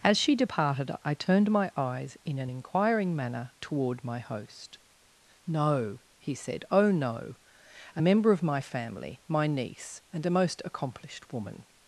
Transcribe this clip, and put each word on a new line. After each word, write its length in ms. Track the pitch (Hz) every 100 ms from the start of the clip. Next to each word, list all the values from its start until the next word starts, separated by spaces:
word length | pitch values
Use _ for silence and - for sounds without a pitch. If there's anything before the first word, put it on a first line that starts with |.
As 140 | 190 208
she 180 | -
departed 540 | 269 254 - 147 135 135 -
I 80 | 147
turned 380 | 151 - 190 208
my 180 | 208 190 -
eyes 400 | 131 127 135 -
in 140 | - 135
an 100 | 127
inquiring 680 | 127 - 180 214 220 185 160
manner 340 | 123 120 127 _
toward 440 | - 147 127 123
my 160 | 127 117
host. 580 | 113 110 107 - - - _ _ _ _ _ _
"No," 540 | - 160 151 143 110 110 _ _
he 160 | - 131
said, 280 | - - -
"oh, 220 | 196 208
no, 420 | 180 131 113 - - _ - - - -
a 80 | -
member 320 | 165 208 220
of 100 | 190
my 180 | 170 139
family, 600 | - 131 117 95 67 117 -
my 180 | 156 151
niece, 560 | 143 110 - - - _
and 140 | 170 170
a 60 |
most 300 | 180 185 - -
accomplished 680 | - 135 - - - -
woman." 340 | 123 101 - - _